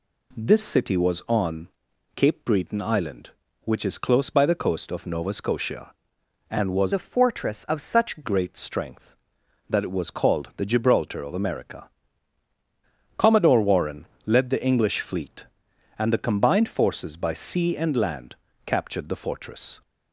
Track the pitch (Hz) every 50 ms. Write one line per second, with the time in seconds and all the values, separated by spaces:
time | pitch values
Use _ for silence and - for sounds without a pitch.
0 | _ _ _ _ _ _ - 117 110 135 208 220 - - - 131 113 - 98 90
1 | 87 90 90 - - - 120 110 95 82 80 80 85 - _ _ _ _ _ _
2 | _ _ _ - - 143 - _ _ - 110 95 87 - 107 104 92 101 113 104
3 | 87 78 65 60 - - _ _ _ _ _ _ _ 110 110 107 - 101 - -
4 | - - 123 131 139 - _ 143 143 151 170 - - 92 82 80 - - 90 85
5 | - 90 82 82 85 95 104 - - - 85 73 - - 73 65 - - _ _
6 | _ _ _ _ _ _ _ _ _ _ 113 110 101 95 92 95 98 95 294 277
7 | - - - 247 247 247 - - - 113 107 - - - 160 147 - - - 233
8 | 226 - - - 143 - 101 95 92 90 _ - - - - 98 80 67 64 -
9 | - - _ _ _ _ _ _ _ _ _ _ _ _ 107 104 101 92 95 95
10 | 87 - _ - - 120 90 73 71 - _ - 101 98 117 120 113 127 120 92
11 | 78 - - 80 71 71 82 95 101 95 80 64 64 _ - - - _ _ _
12 | _ _ _ _ _ _ _ _ _ _ _ _ _ _ _ _ _ _ _ _
13 | _ _ _ - - 220 220 214 170 156 131 113 104 101 98 90 80 76 73 76
14 | 80 _ _ _ _ 107 110 127 131 123 131 113 - 131 131 120 110 101 - -
15 | - - 98 87 73 - _ - - _ _ _ _ _ _ _ _ _ _ -
16 | 110 113 113 110 - 120 104 101 113 123 160 208 226 - - - 120 98 - -
17 | - 82 78 82 87 82 80 - - - - 180 170 175 165 117 160 165 139 123
18 | 104 87 78 65 62 62 - _ _ _ _ _ _ - - 92 - - - 87
19 | 76 80 92 - - - 71 - - - 58 - - - - - _ _ _ _
20 | _ _